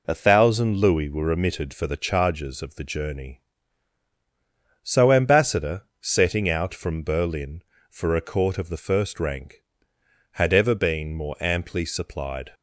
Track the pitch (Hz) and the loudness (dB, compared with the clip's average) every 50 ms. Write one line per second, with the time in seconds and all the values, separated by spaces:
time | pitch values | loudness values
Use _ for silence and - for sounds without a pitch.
0 | _ - 80 - - 104 101 104 113 117 110 110 117 113 104 98 104 98 85 78 | _ -6 -6 0 4 6 6 8 6 4 4 2 0 0 0 4 4 4 4 2
1 | 76 71 71 78 78 80 82 85 90 90 - - 78 69 - - 85 71 71 - | 0 -4 -4 -2 -2 0 0 0 0 -2 -2 -4 -8 -10 -6 -8 -6 -6 -6 -6
2 | - - 98 90 90 90 82 76 76 67 67 - - 67 - - 76 - - 78 | -6 -2 0 0 0 0 -2 -4 -8 -10 -10 -10 -12 -12 -10 -12 -12 -8 -6 -6
3 | 76 76 71 69 67 65 65 _ _ _ _ _ _ _ _ _ _ _ _ _ | -6 -6 -6 -8 -12 -14 -14 _ _ _ _ _ _ _ _ _ _ _ _ _
4 | _ _ _ _ _ _ _ _ _ _ _ _ _ _ _ _ _ - - 131 | _ _ _ _ _ _ _ _ _ _ _ _ _ _ _ _ _ 0 4 4
5 | 123 131 135 131 131 127 143 151 147 - - - 73 73 85 95 _ _ _ _ | 6 6 6 4 6 6 4 4 4 4 -2 -2 -2 -4 -6 -8 _ _ _ _
6 | - - - - 92 85 - 107 101 90 82 80 87 90 - - - 90 80 80 | -6 -2 4 4 4 4 4 0 0 0 0 0 -2 -4 -6 -6 -6 -4 -4 -4
7 | 76 78 78 82 87 85 80 76 71 69 76 85 _ _ _ _ _ _ _ - | -4 -2 0 0 0 -2 -2 -6 -8 -8 -12 -14 _ _ _ _ _ _ _ -4
8 | - 82 82 82 - - - 101 92 95 90 - 87 82 85 - - - 95 101 | 0 0 0 0 -2 -2 -2 0 0 0 0 -4 -6 -6 -8 -10 -2 0 0 0
9 | 104 - - - 82 73 69 65 67 69 - _ _ _ _ _ _ _ _ _ | 0 -2 -4 -4 -4 -4 -4 -6 -12 -16 -20 _ _ _ _ _ _ _ _ _
10 | _ _ _ _ _ _ _ - 90 82 92 95 107 120 117 98 98 85 80 78 | _ _ _ _ _ _ _ -2 2 4 4 4 4 4 0 2 0 0 0 -2
11 | 76 78 80 80 76 73 - - 80 87 87 87 85 - - 92 85 - - - | -4 -6 -6 -6 -6 -8 -8 -4 -4 -2 -2 -2 -4 -4 -4 -4 -4 -4 -6 -8
12 | 85 - - 85 69 67 67 65 65 - - _ | -8 -8 -8 -8 -8 -6 -8 -10 -10 -14 -18 _